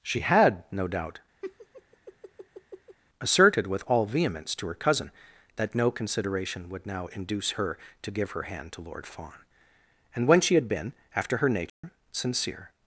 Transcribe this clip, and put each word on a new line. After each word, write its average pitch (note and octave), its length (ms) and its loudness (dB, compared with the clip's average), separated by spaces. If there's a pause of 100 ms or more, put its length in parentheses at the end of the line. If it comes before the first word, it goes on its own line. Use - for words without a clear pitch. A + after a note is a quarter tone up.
She - 200 -4
had, B2 500 4
no F#2+ 160 0
doubt, E2+ 320 -6 (2000)
asserted B2 460 6
with F#2+ 200 -2
all A#2 180 4
vehemence G#2 520 -2
to F#2+ 100 -6
her E2 80 -6
cousin - 360 0 (460)
that G#2+ 180 -4
no A#2+ 160 4
consideration F#2+ 800 -4
would F#2 180 -10
now F#2 220 -6
induce G2 440 -4
her F2+ 240 -4 (260)
to G#2+ 80 -8
give G2+ 200 -2
her D#2+ 120 -6
hand E2 300 -10
to - 80 -14
Lord D2+ 260 -12
Fawn; D#2 260 -14 (840)
and A#2+ 120 0
when E3+ 140 10
she F#3 140 4
had C3 140 4
been, F2 240 -2 (220)
after A2+ 240 -2
her C3+ 100 2
nature, G2+ 420 -2 (220)
sincere. - 600 -6 (140)